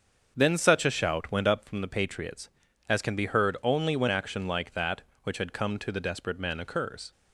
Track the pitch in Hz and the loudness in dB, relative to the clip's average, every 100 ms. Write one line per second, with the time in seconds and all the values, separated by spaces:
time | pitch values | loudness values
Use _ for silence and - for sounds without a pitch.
0 | _ _ _ 123 143 170 - 156 143 - | _ _ _ 4 4 6 6 6 4 0
1 | 92 82 - 101 101 104 - 101 95 107 | 0 0 0 2 4 2 -2 -6 -4 -2
2 | 98 - - - - _ _ _ - 107 | -2 -4 -8 -10 -18 _ _ _ 0 0
3 | - 101 101 113 101 90 120 147 160 143 | 2 -2 2 4 2 2 0 2 2 2
4 | 123 95 - 101 92 87 85 - 85 95 | 2 0 -2 -4 -2 -2 -4 -4 -2 -4
5 | - _ - - 92 - 104 104 - 98 | -10 _ -8 -4 -6 -2 -2 -2 -4 -4
6 | 87 87 - 90 90 80 85 170 131 - | -4 -4 -6 -4 -4 -4 -4 -6 -6 -10
7 | - _ _ | -18 _ _